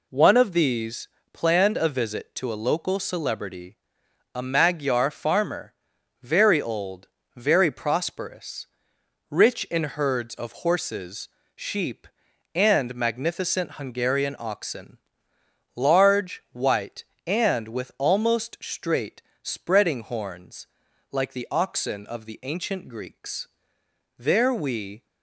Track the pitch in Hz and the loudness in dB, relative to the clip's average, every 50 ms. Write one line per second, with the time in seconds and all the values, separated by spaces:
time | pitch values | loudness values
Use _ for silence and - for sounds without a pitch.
0 | _ _ 127 131 151 180 214 247 254 208 165 175 160 135 123 117 113 113 113 - | _ _ 4 6 6 8 8 6 4 4 4 2 4 4 2 0 -2 -4 -8 -10
1 | - _ _ _ _ _ - - - 165 170 180 190 208 214 165 165 156 131 131 | -14 _ _ _ _ _ -8 -2 0 2 4 4 4 4 2 2 0 0 0 0
2 | 117 107 104 104 - _ _ - - 123 110 107 110 120 147 165 - 185 190 196 | -2 -2 -2 -6 -8 _ _ -6 -4 -4 -4 -2 0 0 0 0 0 -4 -4 -4
3 | - - - 170 156 131 113 104 107 95 92 90 90 92 101 _ _ _ _ _ | -4 -4 -6 -2 -2 -2 -2 -2 -6 -8 -8 -10 -12 -14 -16 _ _ _ _ _
4 | _ _ _ _ _ _ _ 123 127 127 135 139 160 180 180 160 143 139 123 120 | _ _ _ _ _ _ _ -8 -6 -2 2 2 2 2 2 -2 -2 0 2 2
5 | 127 147 - - - 156 170 202 208 151 107 90 92 - _ _ _ _ _ _ | 2 0 -2 -4 -2 0 0 0 0 -2 -6 -8 -10 -14 _ _ _ _ _ _
6 | _ _ _ _ - 120 147 185 214 214 175 151 - 117 110 104 101 95 95 92 | _ _ _ _ -4 0 2 4 6 4 4 2 0 -2 -4 -4 -4 -6 -10 -12
7 | 95 _ _ _ _ _ _ 120 117 139 160 185 190 156 - - - 151 151 180 | -16 _ _ _ _ _ _ -4 0 2 4 4 4 2 0 -2 -2 0 0 0
8 | 170 - _ - 110 - - 107 - - - - - _ _ _ _ _ _ _ | -2 -4 _ -8 -10 -10 -12 -14 -16 -14 -14 -14 -16 _ _ _ _ _ _ _
9 | _ _ _ _ _ _ 143 160 202 254 247 - - _ 175 165 160 143 - 147 | _ _ _ _ _ _ 4 6 6 6 6 0 -6 _ -2 -2 -2 -2 -2 -2
10 | 147 139 131 123 117 117 - - 117 117 - - - 170 175 170 - - 113 101 | 0 0 0 -2 -4 -6 -8 -10 -10 -10 -10 -4 0 0 0 0 -2 -6 -6 -8
11 | 92 90 101 - - _ _ _ _ _ _ - - - - 208 185 135 113 _ | -8 -8 -10 -12 -14 _ _ _ _ _ _ -12 -10 -6 -4 -4 -4 -4 -6 _
12 | - - _ _ _ _ _ _ _ _ _ 170 202 220 196 151 127 120 123 120 | -18 -20 _ _ _ _ _ _ _ _ _ 2 4 4 4 4 2 -2 -4 -2
13 | 120 117 113 123 139 165 - - 180 - - 185 175 - - - 143 131 117 123 | -2 -2 -2 0 -2 -2 -2 -2 -4 -2 -2 -2 -4 -6 -8 -10 -10 -8 -4 -2
14 | 120 127 135 139 139 143 139 - 117 113 104 _ - - - 101 - - 113 _ | 0 0 0 0 -2 -2 -4 -6 -6 -6 -6 _ -10 -12 -12 -12 -14 -16 -20 _
15 | _ _ _ _ _ _ _ _ _ _ _ _ _ _ _ 120 131 143 165 185 | _ _ _ _ _ _ _ _ _ _ _ _ _ _ _ 0 4 6 6 8
16 | 196 196 196 202 190 175 - - _ _ _ 123 127 135 123 107 101 - _ - | 8 6 6 4 -2 -4 -14 -16 _ _ _ 0 2 2 2 2 0 -6 _ -20
17 | - _ _ _ _ 160 196 233 240 190 135 120 110 110 110 127 127 - _ _ | -20 _ _ _ _ -2 0 2 2 2 2 0 -2 -4 -6 -6 -6 -6 _ _
18 | 139 151 185 208 220 233 233 233 - - - _ - - - - - 165 165 135 | 2 2 2 4 4 2 2 0 -2 -8 -14 _ -12 -12 -10 -8 -2 0 0 0
19 | 110 98 _ - _ _ _ _ _ - - - _ - 180 202 202 175 143 120 | 0 -4 _ -18 _ _ _ _ _ -10 -10 -10 _ 2 4 4 4 4 0 -4
20 | 110 - 123 110 104 98 87 90 90 98 - - - _ _ _ _ _ _ _ | -6 -6 -6 -4 -4 -6 -8 -12 -16 -20 -20 -20 -20 _ _ _ _ _ _ _
21 | _ _ - 135 135 - - 127 120 - 135 156 185 185 - - - 127 107 101 | _ _ -4 -4 -4 -2 -4 -8 -6 -2 0 0 0 0 -2 -6 -4 -4 -6 -6
22 | 104 123 120 117 110 110 110 - - 131 156 180 - - 196 190 - 131 117 110 | -8 -10 -10 -10 -10 -12 -14 -10 -8 -8 -6 -6 -6 -6 -8 -8 -8 -12 -10 -10
23 | 95 92 _ _ - - - - - _ _ _ _ _ _ _ _ _ _ _ | -10 -10 _ _ -14 -12 -10 -10 -12 _ _ _ _ _ _ _ _ _ _ _
24 | _ _ _ - 120 139 175 220 240 262 254 208 151 139 120 110 101 98 101 117 | _ _ _ -4 0 2 4 4 4 2 2 0 0 -2 -2 -2 -4 -6 -10 -14
25 | _ _ _ _ | _ _ _ _